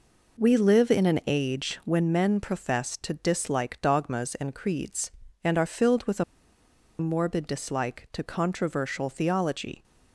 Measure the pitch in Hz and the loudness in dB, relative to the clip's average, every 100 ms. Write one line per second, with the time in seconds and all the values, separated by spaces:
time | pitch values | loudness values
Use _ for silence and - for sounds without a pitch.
0 | _ _ _ - 226 247 202 214 240 - | _ _ _ 2 4 6 8 6 6 4
1 | 185 156 - 143 131 131 - - - 170 | 4 2 0 -2 -2 -4 -6 -8 0 2
2 | 170 170 190 208 - 185 - 123 123 - | 2 2 2 0 -2 -6 -2 -4 -4 -10
3 | - 151 175 170 - 135 123 - 147 143 | -8 -2 0 0 0 -2 -2 -2 2 2
4 | - 120 123 - 139 - 202 151 - - | 0 -6 -6 -6 -8 -4 -4 -4 -6 -8
5 | - - - _ 170 165 165 - 233 240 | -10 -12 -20 _ 0 0 0 2 2 2
6 | - 202 175 _ _ _ _ _ _ - | -2 -4 -4 _ _ _ _ _ _ -6
7 | 160 160 170 170 151 139 - 135 123 - | -2 0 0 -2 -4 -8 -4 -4 -4 -6
8 | - - - - 175 180 165 147 135 - | -12 -10 -6 -2 -2 0 -2 -2 -4 -4
9 | 135 - 165 185 170 139 - - _ _ | -6 -2 0 0 0 -4 -8 -12 _ _
10 | _ | _